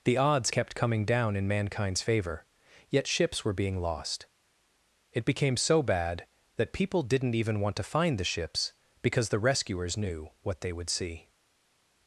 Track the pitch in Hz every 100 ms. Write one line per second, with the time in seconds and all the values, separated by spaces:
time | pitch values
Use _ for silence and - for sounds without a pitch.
0 | - 120 143 147 110 - 117 - 120 113
1 | 104 120 113 101 98 104 101 - 101 92
2 | - 113 87 80 _ _ _ - _ 135
3 | - - 170 - 110 98 98 95 85 76
4 | - - - _ _ _ _ _ _ _
5 | _ 127 120 131 139 123 - 160 117 90
6 | 85 85 - _ _ - 110 - 190 185
7 | 120 131 127 113 110 107 101 - 101 151
8 | 170 113 87 - 80 - - _ _ _
9 | 120 - 113 110 120 135 - 92 87 104
10 | 101 82 78 _ 101 95 90 85 85 -
11 | 90 85 - _ _ _ _ _ _ _